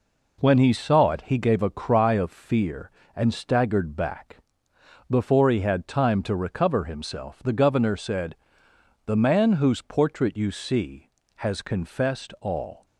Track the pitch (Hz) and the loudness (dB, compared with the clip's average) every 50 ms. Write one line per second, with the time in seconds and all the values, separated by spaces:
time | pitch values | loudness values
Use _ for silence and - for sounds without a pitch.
0 | _ _ _ _ _ _ _ _ 135 135 139 127 131 127 113 - - - 147 156 | _ _ _ _ _ _ _ _ 2 4 6 6 6 4 4 0 0 2 4 4
1 | 135 82 80 - - - 135 123 107 117 113 95 101 98 - - - - 120 110 | 4 4 0 -4 -4 -4 -4 0 2 2 2 2 0 -2 -4 -6 -2 2 2 4
2 | 110 113 113 104 90 85 - - - - 120 113 104 82 71 65 65 - _ _ | 4 2 2 0 -2 -4 -8 -20 -6 -2 0 0 0 -2 -4 -10 -14 -18 _ _
3 | _ _ _ - 110 117 110 - - - 131 123 123 107 107 101 87 78 73 85 | _ _ _ -2 0 0 -2 -2 -4 -2 0 0 0 2 0 -2 -2 -2 -6 -6
4 | 85 76 - - - _ - - _ _ _ _ _ _ _ _ _ _ - _ | -6 -6 -6 -12 -18 _ -20 -20 _ _ _ _ _ _ _ _ _ _ -20 _
5 | _ _ 120 123 113 - 135 135 135 135 120 104 92 104 95 90 - - - 139 | _ _ -2 -2 2 2 2 4 4 4 2 2 0 0 -2 -2 -4 -6 -2 0
6 | 135 123 107 98 92 - 104 90 92 87 - - 175 185 151 104 80 80 - 76 | 0 2 0 0 -2 -2 -4 -4 -4 -6 -4 -2 -2 0 0 -2 -4 -6 -10 -10
7 | 78 - - - 65 73 - _ - 127 113 104 139 143 131 135 117 110 101 - | -12 -12 -12 -12 -12 -14 -16 _ -6 -4 0 2 2 2 2 2 0 0 0 -4
8 | - - 104 92 87 82 80 _ _ _ _ _ _ _ _ _ _ _ _ _ | -6 -6 -6 -4 -6 -8 -10 _ _ _ _ _ _ _ _ _ _ _ _ _
9 | _ - 110 107 113 127 160 196 220 226 202 147 143 135 120 - _ _ - 147 | _ -2 0 2 2 4 4 2 2 2 2 2 2 0 0 -2 _ _ 0 0
10 | 147 151 - - 135 107 - 104 104 101 - - - - 131 120 90 67 67 67 | 0 0 0 -2 -2 -2 0 -2 -4 -4 -4 -8 -6 -4 -2 -2 -2 -4 -10 -18
11 | _ _ _ _ _ _ _ - - 110 98 - - - 110 92 85 - - - | _ _ _ _ _ _ _ -6 -6 -6 -6 -6 -6 -6 -6 -6 -6 -6 -6 -4
12 | 127 135 135 - - - - _ - 101 87 76 117 107 82 - _ _ _ | -4 -4 -4 -6 -12 -18 -20 _ -8 -6 -6 -6 -6 -10 -14 -20 _ _ _